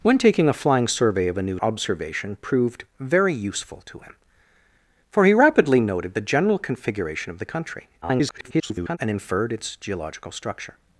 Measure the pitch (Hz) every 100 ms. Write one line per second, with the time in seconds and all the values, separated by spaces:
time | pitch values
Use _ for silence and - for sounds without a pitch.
0 | 220 254 226 196 156 123 147 131 120 -
1 | 117 95 90 92 95 92 110 110 - 85
2 | 80 80 95 101 - 131 120 - - _
3 | 131 175 196 135 101 - - - - -
4 | - _ _ _ _ _ _ _ _ _
5 | _ - 190 214 294 302 147 131 110 90
6 | 87 110 104 139 202 196 - 127 - 104
7 | 82 78 - 87 - 165 160 - _ _
8 | - 127 143 - - 160 - 101 87 170
9 | 110 101 - 92 113 110 - - - 92
10 | 78 76 87 - 113 - - _ _